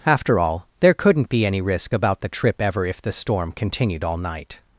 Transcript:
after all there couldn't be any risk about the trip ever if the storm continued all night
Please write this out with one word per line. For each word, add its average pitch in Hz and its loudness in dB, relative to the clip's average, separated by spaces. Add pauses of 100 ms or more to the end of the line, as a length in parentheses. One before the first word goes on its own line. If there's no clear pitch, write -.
after 143 2
all 82 -2 (120)
there 175 6
couldn't 156 2
be 113 2
any 98 0
risk 92 -2
about 101 0
the 98 -6
trip - 0
ever 98 0
if 92 -6
the 107 -4
storm 87 -2
continued 95 -2
all 85 -2
night 85 -8 (200)